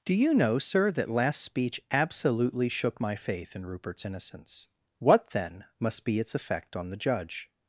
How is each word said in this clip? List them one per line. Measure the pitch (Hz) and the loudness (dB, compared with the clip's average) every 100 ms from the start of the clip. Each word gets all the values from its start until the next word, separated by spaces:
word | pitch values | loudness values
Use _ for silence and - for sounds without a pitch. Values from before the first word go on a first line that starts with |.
Do | - | 0
you | 190 294 | 2 4
know, | 277 117 123 | 4 4 2
sir, | - 190 202 | 2 2 2
that | 151 110 | 0 0
last | 117 127 - | 0 2 2
speech | - - 123 - _ | 0 0 -2 -4 _
absolutely | 135 160 - 147 113 120 123 123 | 0 2 2 2 2 0 0 -2
shook | - 123 - | 0 -2 -2
my | 107 104 | -6 -4
faith | - 90 85 98 | -6 -6 -8 -10
in | |
Rupert's | 92 90 92 90 | -8 -8 -8 -6
innocence; | 101 95 - - - - - _ _ _ | -6 -6 -8 -10 -8 -8 -8 _ _ _
what, | 123 220 - | 6 6 4
then, | 104 87 87 - _ | -4 -4 -10 -20 _
must | 117 - | -4 -2
be | - 107 | -2 -2
its | 113 | -2
effect | - - 82 - | -6 -2 -4 -4
on | 92 90 | -10 -8
the | 101 | -4
Judge!" | 135 113 82 - - _ | -2 -2 -4 -12 -14 _